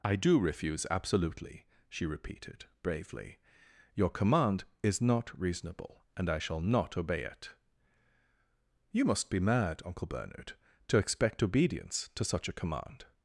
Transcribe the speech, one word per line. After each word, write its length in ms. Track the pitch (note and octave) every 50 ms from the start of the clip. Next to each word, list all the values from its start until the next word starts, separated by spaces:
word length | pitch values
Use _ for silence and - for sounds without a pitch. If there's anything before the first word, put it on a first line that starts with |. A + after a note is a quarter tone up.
| -
"I 120 | G#2 G2+
do 240 | G2+ F#2+ F3 F3 C3+
refuse 460 | F#2 D#2 D2 - - D#2 D#2 D#2 - -
absolutely!" 760 | E2+ F#2 - - - G2 F2 D#2+ - - - - - - _ _ _ _ _
she 180 | _ - - F2+
repeated, 600 | D#2 D2+ D2 - - - - - - - - - _ _ _
bravely. 560 | - F2+ E2 D#2 - - - G#1 G1+ - - _ _ _ _ - - - _ - - _ _
"Your 140 | G2+ G2 E2+
command 540 | - - G#2 G2+ C#3 E3+ C#3+ G#2+ G2 F#2 - - _ _
is 180 | - G#2 G2 -
not 360 | A#2+ A#2+ A#2+ A#2 A#2 - -
reasonable, 640 | C2+ F#2 F2+ E2+ - - E2 E2 - - - - - _ _ _
and 140 | - F#2 E2+
I 100 | D#2+ D#2
shall 220 | - - E2 D#2+
not 360 | E2 G2+ B2 A#2 E2 - -
obey 280 | F2+ E2+ E2 F2 D2+ A#1+
it. 260 | A1+ - _ - - - _ _ _ _ _ _ _ _ _ _ _ _ _ _ _ _ _ _ _ _ _ _ _ _ _ _ _
You 120 | - A3+ C#4
must 260 | G3+ G2+ - - _
be 100 | - F#2+
mad, 420 | F2+ G#2+ A#2 B2+ G#2+ E2+ D#2 - -
Uncle 240 | F2+ F2+ - -
Bernard, 460 | E2+ - B1 G#1 G1+ - - - - - _ _ _ _ _ _ -
to 100 | - A2
expect 440 | F#2+ - - _ A#2+ A2+ - -
obedience 680 | A#2 F#2+ F2+ C3 E3+ E3+ F2+ B1 G1+ - - - - - _
to 100 | - -
such 240 | - - D#2+ - -
a 40 |
command!" 540 | - - - E2+ D#2 A#1+ - - - - - - _ _